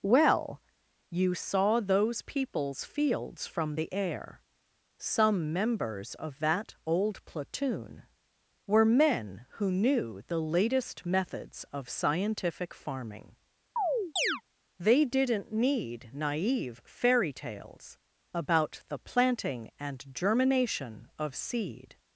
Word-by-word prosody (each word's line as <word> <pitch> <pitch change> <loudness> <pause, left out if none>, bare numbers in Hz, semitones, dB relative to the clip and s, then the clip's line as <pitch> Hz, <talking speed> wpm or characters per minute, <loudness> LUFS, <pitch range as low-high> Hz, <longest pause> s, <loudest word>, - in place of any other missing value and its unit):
"Well, 255 +10 +4 0.5
you 180 +1 +2
saw 200 +5 +2
those 210 +2 +2
people's 145 - -3
fields 295 -4 -1
from 155 -4 -3
the 160 +3 -3
air. 195 -2 -4 0.5
Some 205 -9 +2
members 170 - -1
of 155 -3 -9
that 160 +7 0
old 190 +5 0
platoon 245 - -5 0.6
were 220 +2 +6
men 225 - +3
who 200 -3 -1
knew 185 - +1
the 165 -2 -1
latest 200 +11 +1
methods 185 +1 -2
of 140 -3 -7
scientific 180 +1 -1
farming. 115 -5 -9 1.4
They 235 - +6
didn't 250 -6 0
need 215 - 0
naive 150 - -1
fairy 245 - +3
tales 115 -7 -11 0.4
about 165 -3 +1
the 145 - -5
planting 240 - 0
and 140 -2 -8
germination 205 - +1
of 150 -4 -4
seed." 235 -3 -5
185 Hz, 105 wpm, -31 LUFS, 145-230 Hz, 1.4 s, were